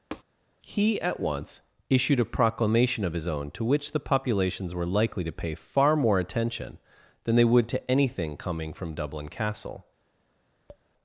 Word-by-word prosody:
He 215 Hz, +1 st, +1 dB
at -, -, -2 dB
once -, -, -4 dB, 0.3 s
issued 130 Hz, 0 st, +4 dB
a -, -, +4 dB
proclamation 115 Hz, 0 st, +2 dB
of 90 Hz, -, -1 dB
his 85 Hz, -1 st, -4 dB
own 75 Hz, -4 st, -3 dB
to 115 Hz, +9 st, -6 dB
which 145 Hz, +5 st, +1 dB
the 150 Hz, -, 0 dB
populations 100 Hz, -10 st, 0 dB
were 85 Hz, -1 st, -2 dB
likely 100 Hz, 0 st, 0 dB
to 80 Hz, -, -5 dB
pay 80 Hz, -2 st, -5 dB
far 140 Hz, -, +2 dB
more 115 Hz, -10 st, +3 dB
attention 115 Hz, +6 st, -3 dB, 0.5 s
than 115 Hz, 0 st, +2 dB
they 120 Hz, -, +8 dB
would 120 Hz, -1 st, +5 dB
to 125 Hz, -, -2 dB
anything 120 Hz, -, +1 dB
coming 80 Hz, -2 st, -5 dB
from 80 Hz, -1 st, -8 dB
Dublin 75 Hz, -1 st, -6 dB
Castle. 105 Hz, +7 st, -5 dB
110 Hz, 160 wpm, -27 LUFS, 85-125 Hz, 0.5 s, they